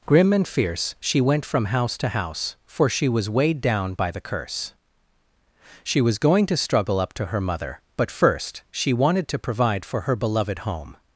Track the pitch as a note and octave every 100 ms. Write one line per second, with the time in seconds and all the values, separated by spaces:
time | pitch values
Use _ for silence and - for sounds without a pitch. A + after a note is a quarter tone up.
0 | - C#3+ F#3+ G3+ F#3 - F#2 E2 - -
1 | - C#3+ C3 D3 - C3+ G2+ B2+ A#2+ -
2 | B2 G#2+ F2 D#2 - - _ - C3+ -
3 | C#3 A#2 G#2 A2 D#3 D#3 A#2+ G#2+ F#2 F#2
4 | F2+ D#2+ - F2+ B1+ - - _ _ _
5 | _ _ _ _ _ _ - - - -
6 | A#2 G#2 D3 F#3+ G3+ F3 - A#2+ G2 F#2+
7 | F#2 - F#2+ G2+ F#2+ E2 D2 - _ -
8 | A#2 - D3+ D2+ - - _ - D3 A#2+
9 | C#3+ F#3 D#3+ A#2+ - A2 A#2 G2+ - A#2
10 | - A#2+ A2 A2 G2+ F#2+ - E2 C#2 -
11 | _